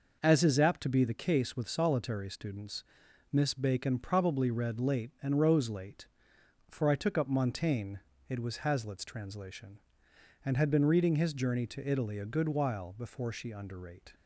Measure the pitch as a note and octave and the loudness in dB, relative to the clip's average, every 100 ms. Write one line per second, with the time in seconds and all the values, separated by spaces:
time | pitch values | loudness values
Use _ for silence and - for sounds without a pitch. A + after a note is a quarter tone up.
0 | _ _ D#3+ D#3 E3 C3 D#3 - C#3+ C3 | _ _ 4 6 6 6 4 4 2 2
1 | A#2 A2+ - D3+ A#2+ - A#2 - E3 C3 | 2 0 0 2 0 -4 -6 0 2 2
2 | A2+ G#2+ G2 - G#2+ G2+ G#2 - _ _ | 0 -6 -6 -8 -10 -10 -10 -12 _ _
3 | _ _ _ C#3+ C#3+ - C3 B2+ C3+ B2+ | _ _ _ 0 0 0 0 0 0 -2
4 | - F#3 F3+ C3+ B2+ A#2 A#2 A2+ C3 C3+ | 0 2 2 2 0 0 -2 -2 0 -2
5 | A2+ _ C#3 C#3+ D#3 D#3+ A#2 G#2 G2 - | -4 _ -2 2 4 4 2 -6 -10 -16
6 | - _ _ _ _ _ _ - D3 C#3+ | -20 _ _ _ _ _ _ 0 2 2
7 | G#3 E3 C3+ C3+ B2+ - E3 B2+ G2 G2 | 0 -2 0 2 0 0 0 0 -4 -10
8 | _ _ _ B2 A#2 - D3+ C#3 G#2+ F#2+ | _ _ _ -6 -4 -4 -2 -2 -4 -12
9 | - A#2 G2+ G#2 F#2+ - G2+ G2+ _ _ | -12 -10 -10 -10 -12 -14 -18 -20 _ _
10 | _ _ - _ C#3 B2+ D3+ D3 D3 F3 | _ _ -20 _ -4 0 2 4 4 4
11 | F3 D3+ E3 C#3 B2+ B2 A#2+ - C#3 C#3 | 4 2 0 0 -2 0 -4 -6 -2 -2
12 | A2 G#2 G#2 D3+ D#3+ D3 C#3 G#2 F2 G2+ | -2 -6 -4 -2 0 0 -2 -2 -8 -10
13 | A#2+ - A#2+ A2+ A#2+ G2+ G2+ F#2 F2+ F2+ | -12 -6 -6 -6 -10 -10 -10 -10 -12 -16
14 | - _ | -20 _